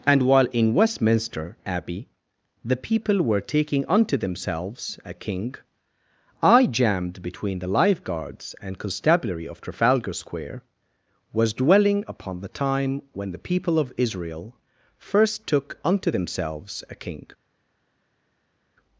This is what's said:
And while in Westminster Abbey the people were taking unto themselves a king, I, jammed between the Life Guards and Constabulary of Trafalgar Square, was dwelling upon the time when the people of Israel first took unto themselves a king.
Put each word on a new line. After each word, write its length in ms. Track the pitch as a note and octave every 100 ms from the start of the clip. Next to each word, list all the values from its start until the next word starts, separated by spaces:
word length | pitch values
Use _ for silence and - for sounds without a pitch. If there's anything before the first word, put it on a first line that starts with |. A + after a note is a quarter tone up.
And 180 | - C#3
while 240 | B2+ C3+ C3+
in 220 | A#2+ A2+
Westminster 800 | B2 A3 - A2 A2+ - - D#2+ -
Abbey 420 | - F2+ - F2+ - _ _ _ _ _
the 120 | A2+
people 460 | B2+ - A3 A3 G3+
were 200 | C3 G#2
taking 440 | - D3+ D3+ C#3 C#3
unto 300 | G3 A3 B2+
themselves 840 | F#2+ F2 - E2 F#2 B2 - -
a 80 | G2
king, 420 | F2 - F#2 A2+ C3+ _ _ _ _ _ _ _ _
I, 220 | E3 A#3+
jammed 560 | A3+ A2 A#2 F#2+ F2+ F#2
between 380 | F2+ - G2+ F#2
the 80 | F2+
Life 360 | G#2+ F#3 F#3
Guards 520 | - E2 D2 C2+ - -
and 180 | G2 F#2
Constabulary 680 | G2+ - D3+ E3+ A#2 E2 D#2+
of 140 | F2
Trafalgar 520 | - - A#2 C3 G2+
Square, 500 | E2 - E2 D2 C3 _ _ _ _ _ _ _
was 200 | A2 A2+
dwelling 500 | - C3 G3+ G3+ G3+ G#3
upon 340 | G#2 G2 F2+
the 60 | F#2+
time 560 | - C#3 C3+ C3+ C3+ _
when 180 | - G2+
the 60 | E2+
people 400 | - F3+ F#3 D#3+
of 160 | C3
Israel 600 | - B2 G#2 E2 D#2+ G#2 _ _ _ _ _
first 480 | - G3+ G#3+ - -
took 300 | C#3+ - -
unto 240 | E3+ F#3+ -
themselves 720 | A2 F2 - D#2+ D#2 G2+ - -
a 60 |
king. 320 | - - D#2 - - _ _ _ _ _ _ _ _ _ _ _ _ _ _ _